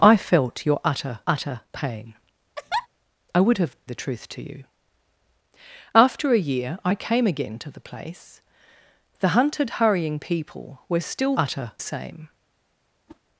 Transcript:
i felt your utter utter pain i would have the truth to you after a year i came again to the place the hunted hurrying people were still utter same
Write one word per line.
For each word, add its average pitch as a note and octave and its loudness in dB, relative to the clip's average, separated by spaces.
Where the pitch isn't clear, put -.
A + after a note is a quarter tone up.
i G#3+ 10
felt C#3 2
your D3 2
utter C3+ -2
utter C3+ -2
pain A2+ -8
i F3 4
would G#3 4
have E3 -2
the B2 -10
truth - -8
to B2 -12
you C3 -12
after C4 4
a A#3 6
year C#3 -2
i F#3+ 0
came A#3 0
again B2+ -2
to - -12
the B2 -16
place - -14
the F3 2
hunted C#4 2
hurrying F3 0
people - -6
were E3+ 2
still C4+ -2
utter C3+ -2
same D3+ -10